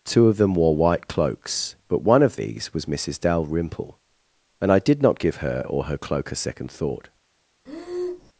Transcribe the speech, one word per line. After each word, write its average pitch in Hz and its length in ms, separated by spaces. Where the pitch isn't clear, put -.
Two 117 240
of 107 100
them 98 180
wore 82 200
white 85 320
cloaks, - 680
but 87 140
one 117 220
of 123 120
these - 380
was 78 140
Missus 73 320
Dalrymple, 82 800
and 98 120
I 95 80
did 147 220
not 127 180
give 82 180
her 64 300
or 69 180
her 76 120
cloak - 340
a 67 40
second - 360
thought. - 400